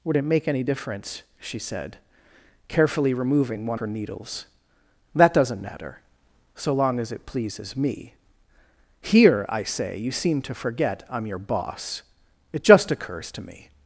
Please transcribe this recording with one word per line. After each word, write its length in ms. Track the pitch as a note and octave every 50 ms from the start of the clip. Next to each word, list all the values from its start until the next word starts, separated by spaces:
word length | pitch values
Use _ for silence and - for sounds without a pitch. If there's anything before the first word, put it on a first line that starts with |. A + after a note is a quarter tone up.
| _
"Would 140 | E3 D3
it 60 | C#3+ C#3
make 240 | D3+ D#3+ D#3 -
any 160 | D#3+ C#3+ C3 B2
difference?" 600 | C3+ C#3 - - C3 G#2 G2 - - - - - _ _ _
she 200 | - - - A2
said, 380 | - - A2 F#2 C#2 - - - _ _ _ _ _ _ _ - _ _ _ _ _
carefully 460 | - - E3+ D#3 D3 - D#3 C#3+ C3+ B2+
removing 520 | B2 B2+ B2+ C#3+ D3 C3+ A#2+ A#2 G#2 A2
one 140 | A#2 A#2
her 120 | A2 A#2
needles. 600 | G#2+ G#2 A2 G#2 G#2 G2+ - A2 - - - - _ _ _ _ _ _ _ _ _ _ _ _ _ -
"That 200 | D3+ E3+ E3+ -
doesn't 260 | D#3+ C3+ B2 A#2 F#2+
matter, 400 | G2 G2 F2 - E2 C#2 C2 - _ _ _ _ _ _ _ _ _ _ _
so 160 | - - D#3
long 260 | C#3 C3+ C3+ C3 B2 A#2+
as 120 | A#2 A2
it 140 | A#2 - -
pleases 500 | - - C3 A2+ G#2 - - G#2 G2 -
me. 380 | C3 C#3 C#3 - - - - _ _ _ _ _ _ _ _ _ _ _ _ _ _ _ _ _ _
Here, 440 | - - G#3 A3+ A#3+ F#3 B2+ G#2 G2+ -
I 160 | - A2 F#2+
say, 340 | - - - A2 F#2+ F#2 F#2
you 140 | A2+ B2+
seem 280 | B2+ - - F3 D#3 C#3
to 120 | - - B2
forget 500 | - - B2 A#2 B2+ D#3 A2+ F#2+ - - -
I'm 160 | B2+ A#2+ A2
your 120 | G#2+ G2 F#2
boss. 640 | G#2 - A#2+ F#2+ - - - - - - - - - _ _ _ _ _ _ _ _ _
It 120 | - D3
just 300 | - - G#3 - - -
occurs 400 | D3+ - - - F2+ - - -
to 100 | - -
me." 300 | - - - - - - _ _ _